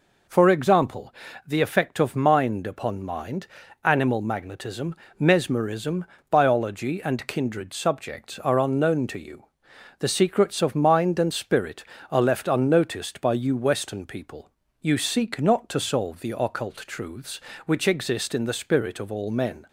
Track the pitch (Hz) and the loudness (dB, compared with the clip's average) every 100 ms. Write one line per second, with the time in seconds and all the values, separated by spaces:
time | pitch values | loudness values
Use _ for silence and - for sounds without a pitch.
0 | _ _ _ - 180 175 139 185 131 - | _ _ _ 6 6 6 4 4 4 -6
1 | - - - - - 151 151 - 160 - | -14 -20 -20 -20 -4 0 2 2 0 0
2 | 143 135 147 151 127 104 98 - 120 98 | 0 4 4 4 2 -2 -6 -6 -6 -4
3 | 95 85 82 165 - - - - - 143 | -6 -8 -6 -10 -10 -20 -20 -4 2 2
4 | 131 113 107 107 92 98 117 101 160 165 | 2 0 -2 -4 -8 -12 -12 -8 -8 -10
5 | - _ 151 185 131 123 107 110 147 180 | -20 _ 4 4 2 -2 -2 -6 -6 -6
6 | 175 - _ 151 139 120 110 104 120 175 | -8 -20 _ 4 6 4 0 -4 -6 -4
7 | 156 127 - - 127 107 95 - - 147 | -4 -4 -4 -4 -4 -4 -10 -2 -2 -2
8 | - 73 - - - 131 135 135 156 156 | -8 -14 -14 -6 0 2 2 2 2 0
9 | 120 95 76 - _ _ _ - - _ | -2 -6 -14 -18 _ _ _ -20 -20 _
10 | 143 - 185 - 196 - 156 147 151 160 | -4 2 2 4 0 2 0 4 6 6
11 | 180 175 170 - - 139 82 - - - | 4 2 0 -2 0 0 0 -12 -20 -20
12 | - 135 123 123 - 131 131 165 160 95 | 0 2 4 2 0 2 4 4 2 -6
13 | - - 123 120 127 127 131 147 - 104 | -10 -4 -2 0 -2 0 0 0 -4 -10
14 | 87 95 85 76 - _ _ _ 156 143 | -10 -14 -14 -18 -18 _ _ _ -2 0
15 | - 240 233 - 160 240 - 143 - 131 | 0 -2 -2 0 2 2 0 -4 -2 -2
16 | 92 82 113 110 120 - 107 - - - | -2 -6 -8 -2 -4 -4 -8 -10 -14 -12
17 | 90 90 143 - - - - 156 - 170 | -10 -12 -14 -14 -16 -14 -4 0 0 0
18 | - 113 - 131 117 120 - 156 98 - | -2 -4 -2 -2 -2 -6 0 0 0 -8
19 | 101 107 104 113 123 80 - | -8 -6 -4 -2 -2 -4 -16